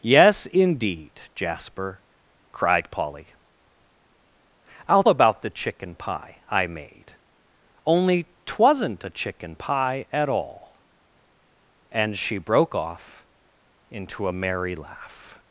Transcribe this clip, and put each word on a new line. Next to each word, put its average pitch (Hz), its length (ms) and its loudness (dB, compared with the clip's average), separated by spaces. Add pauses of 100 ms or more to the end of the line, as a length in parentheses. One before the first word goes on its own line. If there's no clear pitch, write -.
"Yes, 151 460 6
indeed, 117 720 0 (140)
Jasper," 95 640 -8 (500)
cried 87 380 0
Polly; 73 380 -8 (1600)
"I'll 190 200 4
about 131 340 4
the 113 80 -6
chicken - 460 -10
pie - 520 -10
I 92 200 0
made; 73 460 -16 (720)
only 175 520 2 (100)
'twasn't 226 580 2
a 95 60 -10
chicken 85 460 -10
pie 135 560 -4
at 147 160 -2
all," - 500 -6 (1120)
and 107 260 -2
she 101 220 -6
broke 110 380 0
off 82 500 -10 (640)
into 101 380 -8
a 92 60 -2
merry 92 440 -4
laugh. - 640 -20 (120)